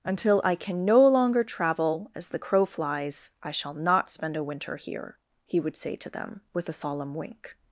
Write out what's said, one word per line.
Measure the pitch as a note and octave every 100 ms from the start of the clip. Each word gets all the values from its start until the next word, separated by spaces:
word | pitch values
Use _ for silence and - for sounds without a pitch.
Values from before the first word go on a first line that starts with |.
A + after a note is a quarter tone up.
"Until | - F#3+ A3 G3+
I | F#3
can | F3 - F3+
no | F#3 A#3+ C4+
longer | C4 B3 A#3+
travel | A#3 - E3 D#3+ D#3+ D#3+ G#3
'as | - -
the | -
crow | - F#3+
flies,' | G3 - D3+ D3 C#3+ C#3+ - _
I | D3
shall | D3 C#3+
not | D3+ E3+ F#3 -
spend | - D#3+
a | D#3
winter | D3 C#3+ - -
here," | - - - - _ _
he | _ F3
would | D#3 -
say | - -
to | -
them | - - G3+ _
with | F3 F3
a | D#3
solemn | D3 C#3+ C#3 D3+
wink. | D#3 - - - _